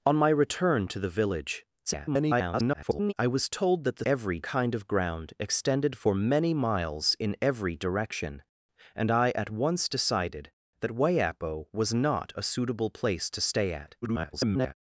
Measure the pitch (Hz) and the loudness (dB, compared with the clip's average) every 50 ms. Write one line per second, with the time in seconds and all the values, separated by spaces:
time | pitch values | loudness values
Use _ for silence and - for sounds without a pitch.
0 | _ 139 147 151 151 156 156 143 143 - - - 180 180 156 117 95 95 - 101 | _ 4 4 4 4 4 6 4 4 2 0 0 2 2 2 2 0 -2 -4 -4
1 | 95 92 85 107 107 101 92 80 71 - - - _ _ _ _ _ - - 73 | -4 -2 0 0 0 0 0 -2 -4 -6 -10 -10 _ _ _ _ _ -6 -6 -6
2 | - 160 139 131 151 151 147 120 92 87 85 - 117 123 147 - - - - - | -4 -2 0 0 2 2 0 0 0 0 0 0 0 0 0 -2 -2 -4 -2 0
3 | 104 101 101 - 117 123 123 131 - - - - 202 180 185 175 139 131 - - | 0 -2 0 0 0 0 2 0 -2 -2 -2 0 2 2 2 2 2 -2 -2 0
4 | - 127 143 127 110 98 87 82 - - - 131 123 120 120 110 98 - 104 98 | 0 0 0 0 0 -2 -2 -2 -4 -2 0 0 0 2 0 -2 -4 0 0 2
5 | 90 85 82 82 80 - - - 107 - - - - 143 135 139 143 147 127 - | 2 0 -2 -4 -8 -12 -6 -8 -4 -2 -2 0 2 2 2 2 2 0 -2 2
6 | - 107 98 98 104 117 139 151 165 170 165 147 127 113 107 92 85 80 76 78 | 2 2 2 4 2 2 2 2 2 2 0 2 2 2 2 0 0 -2 -4 0
7 | 78 - - _ 110 107 101 _ - 139 135 113 101 90 82 76 - 90 90 101 | 0 0 2 _ 0 -2 -2 _ 0 0 0 0 -2 -2 -2 -2 -2 0 0 0
8 | 110 - - - - 76 71 69 _ _ _ _ _ _ _ _ - - _ - | -2 -4 -4 -6 -6 -6 -8 -12 _ _ _ _ _ _ _ _ -20 -14 _ -2
9 | 110 107 113 120 123 123 - - 104 104 107 107 127 156 175 175 - - - 131 | 0 2 4 4 2 2 2 -2 -4 -4 -2 -2 0 0 0 0 -2 -2 -2 -2
10 | - - 120 98 87 85 - 76 73 - _ _ _ _ _ _ - 104 110 117 | 0 0 0 0 0 -2 -6 -10 -14 -14 _ _ _ _ _ _ -6 -4 0 2
11 | 139 165 180 160 98 82 - _ 85 80 78 78 76 _ - 104 110 104 113 117 | 2 4 4 4 2 0 -2 _ -6 -6 -4 -6 -8 _ -2 0 0 2 2 2
12 | 131 151 131 87 - - - 98 98 - - 127 123 117 120 101 113 107 _ - | 2 2 0 0 -2 -6 -8 -4 -4 -2 -2 0 -2 -2 -2 -2 -2 -4 _ -2
13 | - 117 95 80 - - - - - - - 113 104 92 82 73 76 - - _ | -2 0 0 0 -4 -6 -4 -2 -2 0 0 0 0 0 -2 -6 -10 -14 -12 _
14 | - 110 113 104 82 - - - - 110 98 - 131 - - _ _ | -6 -4 -2 -4 -4 -6 -4 -2 0 2 2 2 0 -2 -4 _ _